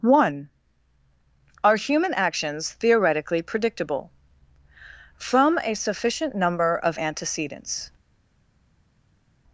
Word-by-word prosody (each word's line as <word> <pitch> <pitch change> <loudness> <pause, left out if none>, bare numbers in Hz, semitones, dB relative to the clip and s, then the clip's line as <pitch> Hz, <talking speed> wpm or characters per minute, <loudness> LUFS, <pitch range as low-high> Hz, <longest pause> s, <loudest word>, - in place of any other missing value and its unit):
One, 225 - +4 1.1
Are 210 +1 +6
human 300 - 0
actions 155 -4 -1
theoretically 170 -8 +2
predictable 175 -7 -4 1.1
from 285 +7 +3
a 220 -7 -3
sufficient 235 +6 -2
number 175 -2 +1
of 165 -2 -1
antecedents. 155 -1 -5
190 Hz, 75 wpm, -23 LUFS, 160-235 Hz, 1.1 s, Are